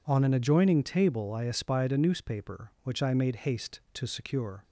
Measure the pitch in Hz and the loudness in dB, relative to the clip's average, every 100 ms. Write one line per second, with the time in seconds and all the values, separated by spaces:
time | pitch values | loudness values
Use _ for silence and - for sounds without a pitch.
0 | - 135 135 131 123 156 190 160 131 180 | 2 2 4 2 4 4 6 4 2 2
1 | 190 113 101 113 120 117 - 131 127 135 | 2 0 -4 -4 -4 -6 -2 0 0 2
2 | 165 180 - 107 - 92 110 _ 131 123 | 2 0 -6 -8 -8 -14 -16 _ -8 -2
3 | 139 131 131 120 147 120 - - _ - | 0 2 0 -2 -4 -4 -6 -16 _ -10
4 | 123 - - 135 110 98 _ | -8 -8 -6 -4 -4 -10 _